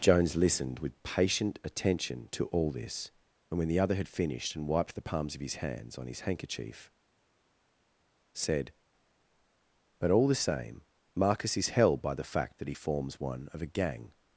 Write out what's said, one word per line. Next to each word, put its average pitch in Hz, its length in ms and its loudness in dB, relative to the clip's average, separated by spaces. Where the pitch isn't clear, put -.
Jones 87 340 6
listened 78 440 2
with 71 240 -6
patient - 600 0
attention 62 680 -2
to - 160 -2
all 80 240 2
this, 58 400 -10
and 85 80 0
when 82 80 2
the 85 120 2
other 95 140 4
had 95 140 0
finished 73 480 -4
and 76 120 -4
wiped 80 280 0
the - 60 -8
palms 76 340 -4
of 67 60 -10
his 69 140 -6
hands 58 400 -8
on 62 120 -10
his 62 140 -10
handkerchief, - 720 -6
said: 73 400 -2
"But 85 140 2
all 120 160 6
the 139 80 4
same, 60 480 -4
Marcus 101 420 2
is 95 120 -2
held 87 300 6
by 71 140 -2
the 67 100 -6
fact - 360 -4
that 69 80 -8
he 71 80 -6
forms 69 480 -4
one 67 320 -6
of 80 100 -8
a 80 40 -6
gang." 67 460 -4